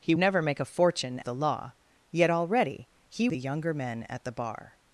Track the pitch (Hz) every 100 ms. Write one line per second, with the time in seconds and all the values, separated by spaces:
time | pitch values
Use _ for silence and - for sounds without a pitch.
0 | - 165 190 190 156 139 131 - 175 -
1 | 127 127 - 123 151 123 - _ _ _
2 | _ 165 165 170 170 233 170 - - _
3 | _ - 240 127 135 151 165 151 127 113
4 | 113 123 127 120 117 - - _ _